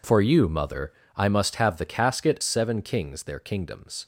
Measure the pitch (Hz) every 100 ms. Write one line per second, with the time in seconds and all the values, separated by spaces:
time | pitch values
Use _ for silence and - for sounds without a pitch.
0 | - 110 107 165 92 78 71 67 69 _
1 | _ - 101 101 98 - 113 82 85 -
2 | 120 - 156 151 - 120 113 110 - 120
3 | 73 71 - 71 - 98 87 50 - -